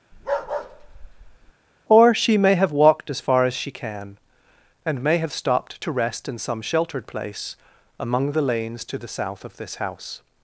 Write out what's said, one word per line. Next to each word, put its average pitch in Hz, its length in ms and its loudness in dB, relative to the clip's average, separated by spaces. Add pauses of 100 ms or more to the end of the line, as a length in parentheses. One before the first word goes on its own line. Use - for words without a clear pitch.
(1900)
Or 226 240 10
she 220 240 2
may 196 180 4
have 175 180 0
walked 151 380 4
as 135 100 -6
far 127 260 4
as 127 80 -2
she - 160 -8
can, 101 460 -10 (680)
and 139 200 -4
may 160 140 2
have 160 140 -2
stopped - 500 -2
to 160 100 -4
rest 117 360 -2
in 120 100 -8
some 110 240 -6
sheltered 160 440 -2
place, 107 500 -10 (440)
among 131 320 -2
the 151 100 0
lanes 117 440 -4
to 135 120 -10
the 110 100 -10
south 98 360 -6
of - 120 -14
this 107 200 -12
house." - 440 -8 (240)